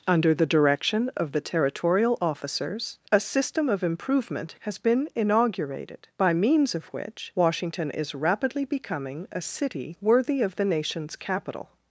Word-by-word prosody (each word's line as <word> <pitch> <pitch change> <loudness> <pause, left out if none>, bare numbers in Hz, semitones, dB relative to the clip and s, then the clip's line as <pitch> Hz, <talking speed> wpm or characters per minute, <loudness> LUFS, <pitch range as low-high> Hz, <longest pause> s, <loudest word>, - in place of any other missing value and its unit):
Under 165 -3 +5
the 165 +1 +3
direction 155 - +3
of 155 - -2
the 150 - 0
Territorial 175 +10 +2
officers, 165 +7 -3
a 205 - +7
system 270 +7 0
of 200 -4 0
improvement 180 +2 -2
has 210 -3 -6
been 240 +9 +2
inaugurated 210 - 0
by 185 -3 +4
means 265 - +4
of 165 - -5
which 215 +2 -9
Washington 165 -2 0
is 150 0 -5
rapidly 215 - 0
becoming 160 - -5
a 180 - -5
city 170 - -5
worthy 250 +6 +3
of 195 -5 0
the 200 - 0
nation's 160 -3 -2
capital. 190 0 -6
185 Hz, 145 wpm, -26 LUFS, 160-235 Hz, -, a